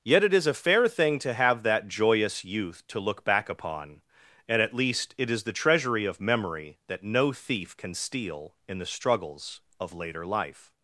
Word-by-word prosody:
Yet 200 - +6
it 210 -2 +4
is 185 -5 +5
a 150 - +4
fair 210 +11 +5
thing 160 -11 +2
to 130 -2 -3
have 125 -1 +4
that 110 -1 +2
joyous 110 +1 +2
youth 95 -4 -6
to - - -6
look - - -4
back - - +2
upon, 75 -1 -9 0.5
and 115 -1 +4
at 110 - +1
least 125 -1 0
it 130 -3 -2
is 115 -3 -1
the 115 - -5
treasury 125 -9 +3
of - - -4
memory 90 -9 -2
that - - -8
no 125 +7 +2
thief 125 -8 -6
can 90 - -10
steal 90 - -6
in 95 -1 -8
the 90 - -8
struggles 75 -3 -3 0.2
of - - -9
later 85 -1 -9
life. - - -5
110 Hz, 195 wpm, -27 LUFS, 90-130 Hz, 0.5 s, Yet